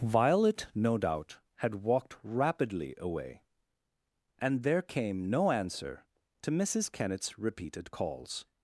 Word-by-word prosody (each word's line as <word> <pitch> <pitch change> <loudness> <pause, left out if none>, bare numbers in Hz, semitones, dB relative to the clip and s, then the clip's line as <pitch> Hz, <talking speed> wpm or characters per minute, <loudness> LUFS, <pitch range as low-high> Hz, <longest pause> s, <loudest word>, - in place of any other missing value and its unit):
Violet, 180 - +5
no 115 +2 +3
doubt, 80 -7 -2 0.2
had 105 -4 -2
walked 130 +4 +1
rapidly 115 - 0
away, 85 -7 -6 1.0
and 130 -1 +1
there 160 +6 +4
came 100 - -3
no 190 - +4
answer 95 -6 -3 0.3
to - - -3
Missus 200 +6 +2
Kennett's 95 0 -3
repeated 100 -7 -6
calls. 65 -1 -5
115 Hz, 120 wpm, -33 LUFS, 95-145 Hz, 1.0 s, Violet